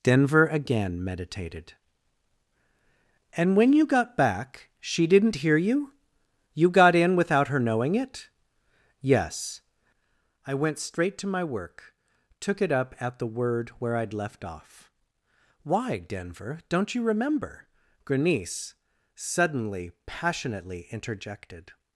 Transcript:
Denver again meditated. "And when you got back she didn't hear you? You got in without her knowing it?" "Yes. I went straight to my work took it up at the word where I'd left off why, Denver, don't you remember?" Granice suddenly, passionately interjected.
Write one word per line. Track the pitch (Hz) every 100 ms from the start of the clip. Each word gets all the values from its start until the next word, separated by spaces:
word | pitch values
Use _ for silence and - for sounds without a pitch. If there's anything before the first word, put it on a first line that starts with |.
Denver | - 131 139 156 156
again | 156 135 117 98 87
meditated. | 92 90 90 - 82 80 80 _ _ _ _ _ _ _ _ _ _ _ _ _ _ _ _ -
"And | 175
when | 190 240
you | 294
got | 311 262 233 -
back | 131 95 127 - - _
she | - -
didn't | 165 196 220 147
hear | 156 156
you? | 190 277 285 _ _ _ _ _ _
You | 151 175
got | 185 180
in | 175 175
without | 180 170 143 127
her | 139
knowing | 117 110 131
it?" | 214 262 - - _ _ _ _ _ _ _
"Yes. | 135 123 80 - - - _ _ _ _ _ _ _ _ -
I |
went | 139 156 147
straight | - - 180 190
to | 196
my | 185
work | 170 110 85 - - _ _ _ _ _
took | - 202
it | 190
up | 135 127 -
at | 123 -
the | 120
word | 113 120 117 117 -
where | 120
I'd | 117 110
left | 107 104 -
off | 92 78 _ - _ _ _ _ _ _ _ _
why, | 147 190 254 110
Denver, | 85 95 90 85 104 160 _
don't | 170 208
you | 247
remember?" | 226 214 269 302 - - _ _ _ _
Granice | - 135 165 135 85 - - _ _ _ _
suddenly, | - - - 175 139 107 98 87 _ -
passionately | - 170 170 135 101 90 90 85
interjected. | 110 - 101 104 101 - 85 - _ _